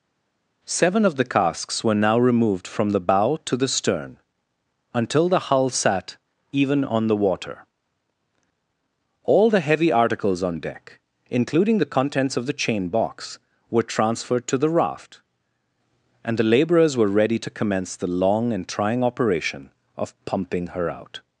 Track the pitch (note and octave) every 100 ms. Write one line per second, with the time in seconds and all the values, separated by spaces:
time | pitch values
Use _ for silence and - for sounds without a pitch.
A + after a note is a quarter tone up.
0 | _ _ _ _ _ _ - - E3+ G#3+
1 | G3+ C3+ B2 G#2+ F2 D#2 - - A2+ G#2
2 | G#2+ A#2 B2 A#2+ A2+ F#2 - - G#2 G2+
3 | F2+ G2 A2 D#3 - B2 C3 - - F2
4 | C2+ - _ _ _ _ _ _ _ A#2+
5 | A2+ C#3+ F3 F3+ - C3+ C3 - B2 F#2+
6 | - - _ _ _ C#3 C3+ C#3+ C3+ A2+
7 | A2 G#2+ G2+ F2 - A#1 - _ _ _
8 | _ _ _ _ _ _ _ _ _ _
9 | _ _ - D#3 A3+ G#3 D3 D3+ E3 A#2
10 | A#2 A2 G#2 F2+ F2+ E2 D2 C2 - -
11 | _ _ _ B2 A#2 D3+ G3+ A3 D#3 C3
12 | C#3 C#3 C3+ C3 B2 C#3 - A2 F2+ A2
13 | F2 - - - _ _ _ A2+ - -
14 | A2 A#2 - B2 - C3 D#3 E3 F#2+ C2+
15 | - - _ _ _ _ _ _ _ _
16 | _ _ A#2 A2+ A2 A#2+ D#3+ E3+ D#3+ C3
17 | G#2 G2+ A2 A2+ - - A2 F#2+ F2+ -
18 | F#2 F2+ F#2+ G#2+ A#2+ G#2 E2+ - G#2 B2
19 | B2 A#2+ A#2 E2 - C#2+ C2+ _ _ -
20 | - _ - G2 F2+ F#2 F2 F2+ E2+ C2
21 | - - _ _